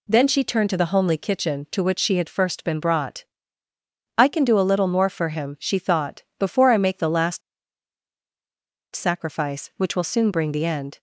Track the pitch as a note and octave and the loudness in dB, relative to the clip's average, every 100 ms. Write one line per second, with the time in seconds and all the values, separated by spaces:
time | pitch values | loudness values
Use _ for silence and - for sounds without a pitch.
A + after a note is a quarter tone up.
0 | - A3 C4+ - C4 A3+ G3+ F3 E3 F#3+ | 2 2 4 0 0 -2 0 0 2 2
1 | F#3 D#3+ - G3 E3 C#3+ C#3+ - F3+ F#3 | 2 -2 -2 -4 -4 -6 -6 -2 -2 -2
2 | - F3+ E3+ - F#3 - - D#3 E3 D#3+ | 0 0 -2 -2 -2 -2 -4 -2 0 -2
3 | C3+ - _ _ _ _ _ _ _ _ | -2 -10 _ _ _ _ _ _ _ _
4 | _ - C4+ D#4 B3 G#3+ F#3+ G3 F#3+ F3+ | _ 2 2 4 2 4 4 2 2 2
5 | F#3+ - E3 D#3 C#3+ C#3+ - F#3+ - E3 | 0 0 -4 -4 -8 -8 -4 -2 0 0
6 | C#3+ - _ _ F#3+ - C4 A3 F#3+ - | -2 -10 _ _ -2 4 4 4 2 0
7 | D#3+ E3 E3+ - _ _ _ _ _ _ | -2 0 -2 -4 _ _ _ _ _ _
8 | _ _ _ _ _ _ _ _ _ - | _ _ _ _ _ _ _ _ _ -8
9 | F#3 E3+ D#3 - D3 C#3 - _ F#3 F#3 | -6 -4 -6 -6 -6 -6 -12 _ -4 -2
10 | E3+ A#3 A3 E3+ D#3 D3+ E3 D#3 C#3 - | -2 0 0 0 -2 -2 -4 -4 -8 -12